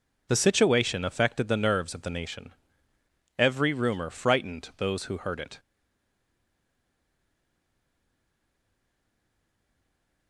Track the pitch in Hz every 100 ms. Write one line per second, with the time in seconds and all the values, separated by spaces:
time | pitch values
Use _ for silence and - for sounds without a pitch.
0 | _ _ _ 123 196 - 202 123 117 92
1 | 90 - 120 - 110 110 107 98 85 -
2 | 87 87 82 - - _ _ _ _ _
3 | _ _ _ - 127 131 143 135 120 98
4 | 82 - 123 127 95 82 - - 98 98
5 | - 95 95 82 76 - _ _ _ _
6 | _ _ _ _ _ _ _ _ _ _
7 | _ _ _ _ _ _ _ _ _ _
8 | _ _ _ _ _ _ _ _ _ _
9 | _ _ _ _ _ _ _ _ _ _
10 | _ _